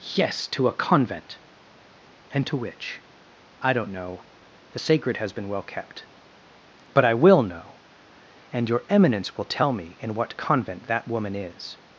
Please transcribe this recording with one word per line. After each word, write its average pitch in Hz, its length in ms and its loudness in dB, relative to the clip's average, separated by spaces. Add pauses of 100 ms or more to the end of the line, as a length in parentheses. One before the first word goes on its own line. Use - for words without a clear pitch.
(140)
"Yes, - 320 0
to 127 240 0
a - 40 0
convent." 113 640 0 (920)
"And 139 160 0
to - 80 -4
which?" - 480 -8 (580)
"I 131 120 2
don't 110 180 -2
know; 92 320 -10 (500)
the - 60 -8
sacred 151 420 0
has 104 140 -4
been 104 140 -8
well 98 160 -4
kept." - 420 -14 (880)
"But 131 120 6
I 117 100 4
will 156 280 6
know!" 87 360 -8 (720)
"And 120 180 -2
your 117 200 0
Eminence 156 480 4
will 104 80 -6
tell 139 260 0
me 87 300 -6
in 110 140 -6
what 113 200 -4
convent 98 520 -2
that 113 200 -4
woman 107 300 -4
is?" - 400 -12 (220)